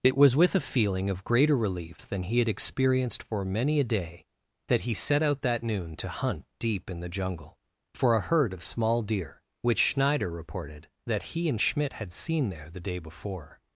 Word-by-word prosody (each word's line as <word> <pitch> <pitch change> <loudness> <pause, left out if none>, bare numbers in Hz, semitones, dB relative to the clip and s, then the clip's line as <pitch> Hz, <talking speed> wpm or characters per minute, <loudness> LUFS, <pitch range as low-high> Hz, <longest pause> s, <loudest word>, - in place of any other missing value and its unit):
It 130 +1 +5
was 140 -2 +8
with 175 +6 +5
a 190 - +1
feeling 100 -5 0
of 95 0 -5
greater 140 +7 +4
relief 90 -8 -4
than 95 -2 -3
he 115 +7 0
had 115 -1 +2
experienced 130 +4 +1
for 105 -3 -4
many 120 +11 +1
a - - +4
day 90 -8 -4 0.4
that - - +3
he 115 -2 -2
set 145 +7 +4
out 145 -3 +1
that 120 -2 +1
noon 100 -9 -4
to - - -3
hunt - - -3
deep 110 -6 -3
in 85 -2 -6
the 85 - -6
jungle 95 -1 -5 0.3
for 120 -3 +3
a 110 - +2
herd 150 - +2
of 90 -2 -7
small 115 0 +1
deer 100 -7 -4 0.2
which 120 -1 +2
Schneider 140 -8 +3
reported 80 -2 -9 0.2
that 115 +7 -3
he 170 0 0
and 120 -8 0
Schmidt 145 -1 +1
had 105 -5 -8
seen 155 - +2
there 80 -3 -10
the 90 - -9
day 90 0 -4
before. 85 +1 -9
110 Hz, 205 wpm, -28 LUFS, 90-130 Hz, 0.4 s, was